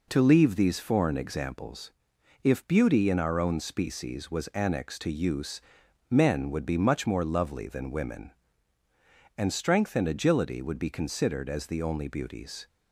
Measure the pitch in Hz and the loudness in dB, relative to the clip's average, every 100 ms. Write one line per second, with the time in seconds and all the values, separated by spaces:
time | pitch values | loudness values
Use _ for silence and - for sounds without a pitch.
0 | _ 139 131 160 147 95 95 85 - 110 | _ 4 8 8 6 4 2 2 -2 0
1 | 85 69 64 78 67 67 57 60 - _ | 2 -2 -4 -6 -6 -8 -14 -14 -18 _
2 | _ _ _ _ 135 123 - 185 240 123 | _ _ _ _ 0 0 2 4 6 4
3 | 101 90 82 85 87 82 - - 90 - | 4 2 0 0 0 0 -4 -4 -4 -6
4 | 62 64 - 82 76 101 101 73 65 - | -10 -10 -6 -6 -6 -4 -2 -2 -6 -8
5 | 92 76 90 71 73 - _ - _ _ | -6 -2 -2 -2 -6 -12 _ -20 _ _
6 | _ 123 156 76 69 76 67 85 104 143 | _ 4 4 2 -2 -4 -2 2 2 2
7 | - 92 80 85 82 65 50 65 65 76 | 0 0 0 0 0 -4 -10 -8 -6 -6
8 | 67 53 - _ _ _ _ _ _ _ | -6 -10 -16 _ _ _ _ _ _ _
9 | _ _ _ - 98 - - 190 208 120 | _ _ _ -2 -2 0 2 2 2 0
10 | 85 73 156 151 73 62 67 76 82 - | -2 0 2 2 0 -6 -6 -4 -4 -4
11 | 73 - 117 69 67 73 - 82 82 78 | -6 -2 -2 -2 -6 -8 -6 -4 -2 -4
12 | 71 - 64 57 - - - _ _ | -4 -6 -8 -12 -14 -16 -18 _ _